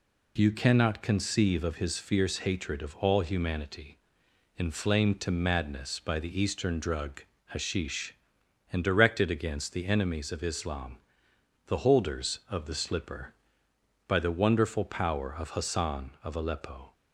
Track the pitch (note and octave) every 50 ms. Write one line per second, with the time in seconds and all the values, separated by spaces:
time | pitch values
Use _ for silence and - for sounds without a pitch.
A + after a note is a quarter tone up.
0 | _ _ _ _ _ _ _ - G#2 G#2+ G#2+ - - B2+ B2 A#2+ A#2 A2+ G2+ -
1 | - - G#2 F#2+ - - - A#2 G#2+ F#2+ F2+ D#2+ D#2 E2+ D#2+ - F#2 E2 - -
2 | - - G2+ G2 F#2+ F2+ - - - G2+ F#2+ F#2 - - D2+ C#2+ D#2 D2+ - -
3 | - G2 G2 G2+ F2+ D#2+ F#2+ F2+ E2+ E2 D#2+ D#2 D2+ - - - D2+ D2 - _
4 | _ _ _ _ _ _ _ _ _ _ _ - F2+ E2 D#2 - - G#2 G#2 G#2+
5 | G#2+ G#2 G2 - - G2+ F2+ F2 F2+ F2+ F2 E2+ D#2+ D2 C#2 C2+ C#2+ - - -
6 | _ - E2 D#2 D#2+ E2+ - F#2 G2+ G2 - - - F#2 E2+ E2 D#2 E2+ E2 D2+
7 | D2 C#2+ C#2+ - - _ _ _ _ _ - F2+ - - - F#2+ E2 D2+ - -
8 | - - - _ _ _ _ _ _ _ _ _ _ _ - F2+ E2+ G2 F#2 G2+
9 | A2+ A2+ - - G2+ E2 F2 D2+ E2+ D#2+ D2 D2 - - - F2 F2 F#2+ G#2 G#2+
10 | G2 F2 E2 D#2 D2 - - D2+ F2 E2+ D#2+ - - F2 D2+ C#2 C2 C2 C2 -
11 | _ _ _ _ _ _ _ _ _ _ _ _ _ - G2 D#2+ - B2 C#3 B2+
12 | F#2+ D#2 C2+ B1+ - - - - _ - G#2 E2+ D2+ D#2 D#2 - - - - E2
13 | - - - C2 C2 - _ _ _ _ _ _ _ _ _ _ _ _ _ _
14 | _ - F#2+ F2+ E2 F2 E2 E2+ G2+ G#2+ A#2 G#2+ A2 - - A2 G2 - - -
15 | F#2+ E2+ D#2 C#2 C2+ C2+ C#2+ D#2+ D#2+ - - - E2+ - - F#2+ E2+ D#2+ C#2+ C#2
16 | C2+ C2 - _ - D#2+ D2+ E2 D#2 D#2+ D#2 D2+ - - D#2 - E2 - _ _
17 | _ _